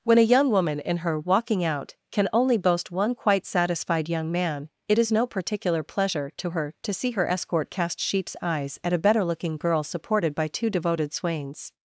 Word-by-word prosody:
When 230 -1 +6
a - - +9
young 250 +5 +6
woman 175 -9 +2
in 175 +4 -2
her 165 -2 -2
"walking 190 +4 +1
out" 150 -4 -3 0.2
can 205 -3 +2
only 245 +1 +4
boast 175 -3 +1
one 200 +6 0
quite 200 -5 +2
satisfied 170 -2 0
young 160 -1 -2
man, 160 -4 -2 0.2
it 210 - +5
is 230 -1 +3
no 225 +3 +3
particular 185 -6 -2
pleasure 160 -5 -2
to 180 - -4
her 155 -3 -3
to 210 - -3
see 245 +6 -2
her 190 -6 0
escort 175 -3 -1
cast 175 -3 -3
sheep's 190 -2 -1
eyes 145 -5 -3
at 175 0 -1
a - - +4
better 210 +5 +4
looking 170 -2 -3
girl 160 0 +1
supported 170 +1 -1
by 155 +1 -1
two 220 +9 -2
devoted 170 -5 -1
swains. 155 -6 -5
175 Hz, 200 wpm, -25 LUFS, 160-205 Hz, 0.2 s, a